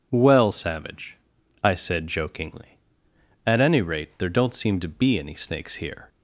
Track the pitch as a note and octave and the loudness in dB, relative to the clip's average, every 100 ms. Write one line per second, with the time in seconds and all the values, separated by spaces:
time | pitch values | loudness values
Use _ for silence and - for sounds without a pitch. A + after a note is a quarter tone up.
0 | _ B2 C3 C3+ G#2+ - - D#2+ D2+ - | _ 4 6 6 4 0 -4 -6 -12 -16
1 | - - _ _ _ _ G#2 F2+ - E2+ | -20 -20 _ _ _ _ 0 0 -2 -4
2 | D#2+ - D2+ - D#2+ - - _ _ _ | -4 -6 -6 -8 -12 -12 -20 _ _ _
3 | _ _ _ _ - A#2 C#3+ D#3 E2+ D#2 | _ _ _ _ 0 2 4 2 0 -4
4 | D2+ _ F2+ G#2 B2+ - A2 F#2+ E2+ - | -8 _ -2 0 -2 -2 -2 -2 -4 -2
5 | C3 G#2 D2 D#2 - D#2+ - - D#2 - | 0 0 -4 -10 -8 -8 -6 -8 -8 -12
6 | - _ | -20 _